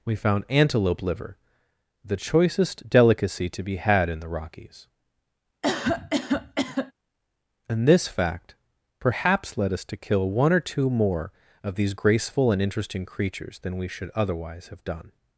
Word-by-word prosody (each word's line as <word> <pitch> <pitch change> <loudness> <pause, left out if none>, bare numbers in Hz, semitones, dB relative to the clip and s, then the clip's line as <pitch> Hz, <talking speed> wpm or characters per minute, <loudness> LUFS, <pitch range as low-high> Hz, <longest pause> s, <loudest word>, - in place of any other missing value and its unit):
We 115 -2 -1
found 100 -1 0
antelope 130 -10 +3
liver - - -5 0.7
the 100 - -3
choicest 160 - +1
delicacy 110 -7 +5
to 90 - -8
be 95 +1 -5
had 90 -1 +3
in 80 -1 -6
the 80 - -11
Rockies, 80 -1 -11 2.8
and 115 +4 -1
this 175 +1 +8
fact 85 -2 -4 0.4
perhaps - - +1
led 95 -2 0
us 90 - -5
to - - -9
kill 95 -2 -1
one 135 - +4
or 180 - +5
two 135 -3 -1
more 100 -9 0 0.3
of 100 -2 -6
these 100 -1 -1
graceful 115 +5 +2
and 100 -2 +1
interesting 100 -1 -3
creatures 95 0 -7
than 90 0 -7
we 90 0 -5
should 95 -1 -9
otherwise 85 -4 -4
have - - -18
done. - - -9
100 Hz, 145 wpm, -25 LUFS, 90-115 Hz, 2.8 s, this